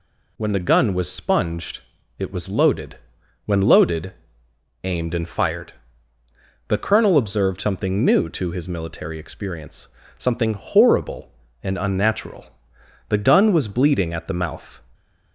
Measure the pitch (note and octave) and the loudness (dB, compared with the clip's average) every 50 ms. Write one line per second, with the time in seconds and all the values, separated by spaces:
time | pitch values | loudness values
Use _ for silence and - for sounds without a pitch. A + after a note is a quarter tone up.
0 | _ _ _ _ _ _ _ _ A2 G#2+ G2+ G2 F2 F2 D#3 F3+ C#3+ G#2+ F#2 F2+ | _ _ _ _ _ _ _ _ -2 0 0 0 2 2 2 2 2 2 0 0
1 | F2 - - - - - F#3+ D#3+ F#2+ E2 E2+ E2 - - - - _ _ _ _ | -2 -2 -4 -6 -2 0 0 0 0 -2 -4 -6 -8 -10 -14 -16 _ _ _ _
2 | _ _ _ - G2 - - F2+ - F#2+ G2 B2 D#3 D3+ G#2 F2 D#2 D2 - - | _ _ _ -8 -8 -6 -4 -6 -6 -4 0 2 2 2 2 0 -8 -12 -14 -20
3 | - _ _ _ _ _ _ _ _ - G2+ G2 F#2+ A2+ E3 G#3+ F#3+ G2 E2+ D#2+ | -20 _ _ _ _ _ _ _ _ 0 2 2 4 6 6 6 4 2 0 -4
4 | D#2+ F#2+ - _ _ _ _ _ _ _ _ _ _ _ _ _ - F#2+ F2+ E2+ | -4 -8 -14 _ _ _ _ _ _ _ _ _ _ _ _ _ -4 -2 -2 -2
5 | E2 E2+ E2+ E2+ E2+ - - - F#2+ E2 E2 E2+ E2 - - - _ _ _ _ | -2 -2 -2 -2 -4 -4 -2 -2 -2 -2 -2 -6 -10 -14 -20 -20 _ _ _ _
6 | _ _ _ _ _ _ _ _ _ _ _ _ _ _ G#2+ - - - G3+ A3 | _ _ _ _ _ _ _ _ _ _ _ _ _ _ -2 -2 2 2 2 4
7 | A#3 G3+ F3+ D3 A2+ G2+ - G#2+ G2 F#2+ F#2 - - G#2+ G2 - - F#2 F#2 G2+ | 4 4 4 2 2 2 0 0 0 0 0 0 -2 -2 -2 -2 -2 -2 0 2
8 | A2+ G3 A#3+ F#3+ F2 E2 - - F#2 F2 E2+ F#2 D#2+ F2+ F2 E2 D#2+ E2 - - | 2 2 2 2 0 -2 -4 -4 -4 -4 -4 -4 -6 -4 -6 -6 -6 -8 -8 -8
9 | D#2+ D#2+ D#2+ D#2+ D#2 - - - G#2 F#2+ F2 D#2+ D2+ D2 - - - _ _ _ | -8 -8 -8 -10 -10 -14 -10 -8 -8 -6 -6 -8 -10 -10 -12 -12 -12 _ _ _
10 | - - - _ - B2 A#2 A#2 A#2 A2 G#2+ G2+ - - - G3+ A#3+ B3 D3+ F#2+ | -20 -20 -14 _ -2 -2 0 0 0 -2 -2 -4 -10 2 4 4 6 6 4 2
11 | D2+ D2 C#2 B1+ C2+ - _ _ _ _ _ _ - G2 G2 F2 F#2 G2 F#2+ F#2 | 0 -4 -10 -10 -12 -18 _ _ _ _ _ _ -4 -4 -2 0 0 0 0 2
12 | G2+ A2 A2 - - - - - - - _ _ _ _ _ _ - - _ _ | 2 0 0 -2 -8 -12 -14 -14 -18 -20 _ _ _ _ _ _ -20 -20 _ _
13 | _ _ A2 G#2 G2+ B2+ C#3+ F#3 G#3+ A3 F#3 E3 B2 G#2 G2 A#2+ C3+ D3+ C#3+ G2+ | _ _ -2 2 4 6 6 6 6 4 4 2 0 0 0 0 2 2 2 2
14 | F2+ E2 E2+ E2 - - F2 F2+ F2+ D#2 C2+ - - - - - _ - - _ | 0 -2 -2 -6 -6 -4 -4 -4 -2 -4 -6 -10 -14 -20 -20 -20 _ -20 -20 _
15 | _ _ _ _ _ _ | _ _ _ _ _ _